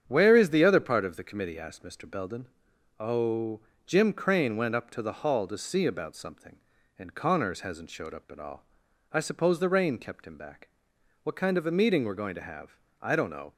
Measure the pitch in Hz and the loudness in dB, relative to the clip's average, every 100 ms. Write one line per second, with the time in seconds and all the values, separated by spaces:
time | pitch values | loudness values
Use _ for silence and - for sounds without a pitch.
0 | _ 135 208 233 190 156 180 185 - 113 | _ 4 8 8 8 6 6 6 4 0
1 | 95 78 - 107 90 82 80 - 92 - | 0 -8 -10 -6 -6 -8 -12 -14 -18 -16
2 | 80 98 95 117 127 _ _ _ _ _ | -10 -8 -8 -8 -12 _ _ _ _ _
3 | 110 120 117 113 113 110 _ _ - 175 | -2 0 0 0 -4 -8 _ _ 0 4
4 | 214 - - 190 127 107 117 120 - - | 4 2 0 2 0 0 0 -2 -4 -6
5 | 107 - 151 127 95 104 - 185 160 87 | -6 -4 0 0 -2 -8 -4 -2 -2 -4
6 | 80 - 85 76 - - _ _ _ - | -10 -12 -14 -16 -20 -20 _ _ _ -18
7 | 92 - 151 180 104 82 98 82 82 - | -16 -6 0 0 0 -4 -10 -10 -12 -12
8 | 82 78 - 73 73 69 _ _ _ _ | -12 -12 -16 -14 -12 -14 _ _ _ _
9 | _ 151 - 170 170 165 180 190 175 113 | _ -4 -4 0 2 2 2 2 2 -2
10 | - 90 - 76 73 73 - _ _ _ | -8 -14 -16 -16 -16 -16 -20 _ _ _
11 | _ _ - - 190 180 160 175 226 175 | _ _ -8 -2 0 0 0 2 4 4
12 | 110 95 104 85 82 76 78 _ _ _ | 0 -4 -6 -6 -12 -14 -16 _ _ _
13 | 110 156 104 73 76 | -2 0 0 -6 -12